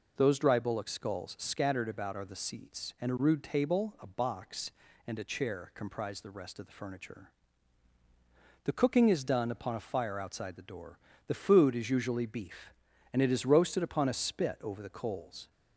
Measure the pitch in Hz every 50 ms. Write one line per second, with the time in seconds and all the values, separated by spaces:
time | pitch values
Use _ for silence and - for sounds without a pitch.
0 | _ _ _ - 135 139 143 135 151 143 123 120 117 120 117 110 98 - - -
1 | - 113 98 90 95 - - - - - - - 143 139 139 127 113 110 101 110
2 | 101 98 98 101 98 95 101 - - - - 110 - - - - - - - _
3 | 123 123 127 123 135 156 160 143 - - - 143 143 147 175 190 214 214 - -
4 | - 98 92 - 120 127 107 92 - _ - - - - _ _ - - - _
5 | _ - 113 110 107 - - - 139 117 101 90 85 - _ - 107 98 - -
6 | 107 101 101 - - 104 98 98 90 - - - 98 - - - 104 98 95 90
7 | - - - - - - _ _ _ _ _ _ _ _ _ _ _ _ _ _
8 | _ _ _ _ _ _ _ _ _ - _ _ _ - - - - 247 - 254
9 | 233 226 185 147 131 123 135 123 117 117 117 - - 123 117 107 - - - 131
10 | 120 107 98 101 98 92 - - 107 95 90 - 92 - 101 87 82 80 80 _
11 | _ _ - _ _ - 147 - - - 202 190 151 135 120 120 113 110 131 127
12 | 117 123 120 120 120 107 - 117 95 85 - - - - - _ _ _ _ _
13 | _ _ - 127 135 127 127 120 - 127 143 160 175 - - 185 175 - - 160
14 | 143 131 120 - - - - - 185 131 - _ - 110 98 104 101 95 - -
15 | - 113 98 87 82 - - - - _ _ _ _ _ _